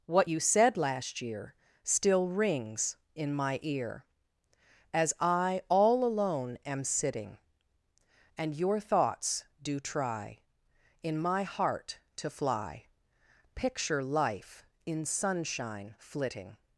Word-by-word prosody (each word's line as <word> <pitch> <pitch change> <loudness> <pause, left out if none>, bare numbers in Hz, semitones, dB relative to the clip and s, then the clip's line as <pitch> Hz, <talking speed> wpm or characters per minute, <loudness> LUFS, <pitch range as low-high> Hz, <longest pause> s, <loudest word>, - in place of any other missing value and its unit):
"What 175 +1 +4
you 160 -1 -1
said 215 +8 +7
last 135 -6 -2
year 110 -4 -8 0.3
Still 185 -2 +4
rings 155 - 0 0.2
in 150 -2 -3
my 135 -2 -1
ear, 135 -7 -5 0.9
As 160 -1 +3
I 180 +2 +2
all 220 +7 +6
alone 180 - -1
am 135 -1 -5
sitting, 115 -8 -1 1.0
And 155 -2 -3
your 190 +7 +1
thoughts 210 - +1 0.2
do 145 -1 -3
try 120 -8 -5 0.6
In 160 -1 -2
my 185 +4 +1
heart - - -2 0.2
to - - -5
fly, - - -4 0.7
Picture 250 - -1
life 135 -7 -2 0.2
in 160 -2 -4
sunshine 120 - -2
flitting. 120 -10 -7
155 Hz, 110 wpm, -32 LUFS, 130-185 Hz, 1.0 s, said